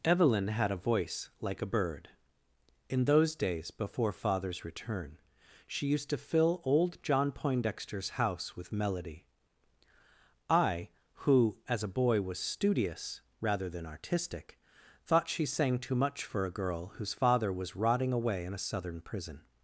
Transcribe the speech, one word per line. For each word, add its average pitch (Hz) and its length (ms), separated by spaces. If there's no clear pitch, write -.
"Evelyn 147 440
had 107 240
a 95 140
voice 110 440
like 98 200
a 101 100
bird. 90 400
In 127 160
those 156 320
days 87 340
before 107 440
father's 95 500
return, 82 560
she - 200
used 143 220
to 143 80
fill 165 460
old 165 400
John 143 280
Poindexter's 113 800
house 101 440
with 90 160
melody. 90 540
I, 104 400
who, 123 320
as 104 160
a 98 100
boy, 120 280
was 92 180
studious, - 840
rather 101 280
than 85 160
artistic, - 720
thought 165 240
she - 180
sang 131 340
too - 160
much 135 280
for 98 220
a 92 60
girl 90 440
whose - 180
father 120 380
was 92 240
rotting 123 380
away 113 320
in 92 80
a 92 100
Southern 85 380
prison. 82 420